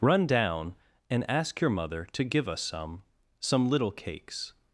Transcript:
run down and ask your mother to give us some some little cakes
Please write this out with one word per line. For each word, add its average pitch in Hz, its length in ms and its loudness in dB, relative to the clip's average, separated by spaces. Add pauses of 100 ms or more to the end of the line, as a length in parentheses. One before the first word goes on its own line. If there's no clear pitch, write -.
run 180 220 6
down 92 480 0 (380)
and 123 180 0
ask 151 320 -2
your 160 80 4
mother 82 440 -2
to 139 100 -2
give 127 260 0
us 82 140 -6
some 80 400 -8 (380)
some 127 260 2
little 123 240 2
cakes - 600 -12 (200)